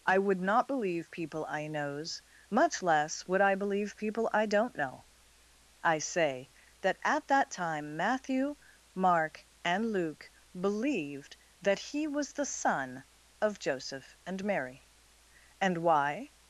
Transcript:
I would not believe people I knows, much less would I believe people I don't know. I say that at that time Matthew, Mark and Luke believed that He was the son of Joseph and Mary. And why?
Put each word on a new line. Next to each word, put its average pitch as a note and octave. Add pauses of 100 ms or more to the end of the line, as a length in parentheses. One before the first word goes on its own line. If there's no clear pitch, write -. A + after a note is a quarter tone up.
I F#3
would G3
not A3
believe F#3+
people D#3+
I D3+
knows, D3 (260)
much C#4+
less D#3
would F#3
I G3
believe G3+
people A3
I G#3+
don't G#3
know. C3 (800)
I E3
say C#3+ (320)
that F#3
at C#4+
that C#4
time D#3
Matthew, C4 (400)
Mark F3 (180)
and G#3
Luke E3+ (280)
believed G3 (260)
that G3
He D4+
was C#4+
the C#4+
son C3+ (360)
of G#3
Joseph C3+ (100)
and F#3+
Mary. C#3 (720)
And F3+
why? E3 (180)